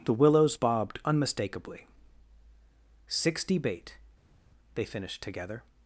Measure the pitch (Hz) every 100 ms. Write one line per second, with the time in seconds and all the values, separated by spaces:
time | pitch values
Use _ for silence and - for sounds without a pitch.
0 | - 113 147 156 151 - 120 113 101 -
1 | - 151 139 - 101 90 - - - -
2 | - - - - - - _ _ _ _
3 | - - 165 165 - 185 131 87 - -
4 | - _ _ - _ - _ - 101 -
5 | 95 - - 92 90 113 - _